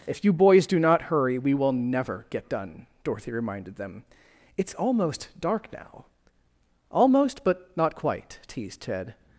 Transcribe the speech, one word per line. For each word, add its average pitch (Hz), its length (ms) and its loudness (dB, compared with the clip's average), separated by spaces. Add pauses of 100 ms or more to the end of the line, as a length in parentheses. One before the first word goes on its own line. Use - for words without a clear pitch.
"If - 160 -6
you 202 100 4
boys 190 340 6
do 180 140 2
not 165 240 4
hurry 131 340 0
we 139 160 0
will 135 180 2
never 123 580 -2
get - 180 -8
done," 98 380 -8 (180)
Dorothy 120 280 -6
reminded 101 440 -6
them. 98 280 -12 (540)
"It's - 160 -6
almost 214 560 -2 (100)
dark 196 320 -4
now." - 340 -18 (880)
"Almost, 262 520 4
but 180 320 -2
not 160 200 0
quite," - 520 -6
teased 101 340 -10
Ted. 98 320 -6 (240)